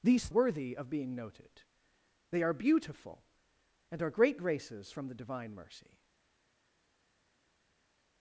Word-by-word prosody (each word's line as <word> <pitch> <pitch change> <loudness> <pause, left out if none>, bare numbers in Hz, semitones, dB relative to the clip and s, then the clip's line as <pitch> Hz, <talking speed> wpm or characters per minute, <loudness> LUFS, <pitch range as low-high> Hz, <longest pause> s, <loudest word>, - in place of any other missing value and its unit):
These 245 0 +5
worthy 155 - +2
of 145 -3 -9
being 130 -5 -4
noted; 115 -4 -14 0.7
they 175 -1 +1
are 165 +1 +3
beautiful, 310 - 0 0.7
and 170 - -9
are 165 -2 -1
great 245 +5 +5
graces 135 - -4
from 140 -3 -8
the 125 - -11
divine 125 -3 -9
mercy. 90 -5 -19
150 Hz, 115 wpm, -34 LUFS, 125-210 Hz, 0.7 s, These